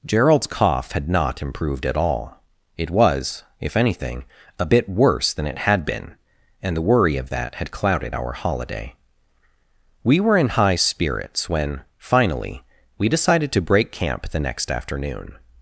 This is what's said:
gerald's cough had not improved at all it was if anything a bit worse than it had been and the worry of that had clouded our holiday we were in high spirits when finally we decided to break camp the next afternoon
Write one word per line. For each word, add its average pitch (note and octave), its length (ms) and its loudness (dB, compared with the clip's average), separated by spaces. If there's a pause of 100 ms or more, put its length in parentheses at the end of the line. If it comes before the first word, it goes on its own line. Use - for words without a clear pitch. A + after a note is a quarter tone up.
gerald's C3 420 4
cough C#2+ 460 0
had D2 140 -2
not E2+ 340 0
improved C#2+ 440 -4
at C2 120 0
all C#2+ 440 -2 (360)
it E2 120 -4
was E2 540 2 (160)
if - 180 -4
anything C2 460 -2 (340)
a F2+ 60 -2
bit G2 240 4
worse G2 460 2
than D2+ 120 -4
it C#2 140 -6
had G2+ 240 2
been A1 300 -6 (480)
and F2 140 -2
the E2 60 0
worry F#2 340 4
of C2 140 -6
that B1 260 -6
had - 160 -6
clouded F2+ 440 -2
our B1 200 -6
holiday B1 600 -6 (1080)
we C#3 160 4
were G#3+ 180 4
in C#3+ 120 4
high G2 260 2
spirits - 760 -2
when D2 320 -2 (160)
finally F2 680 0 (340)
we G#2 120 2
decided D#3+ 420 2
to G2+ 100 2
break G2+ 300 2
camp C#2 380 -4
the D#2+ 100 -2
next C#2 320 -4
afternoon B1 600 -6 (280)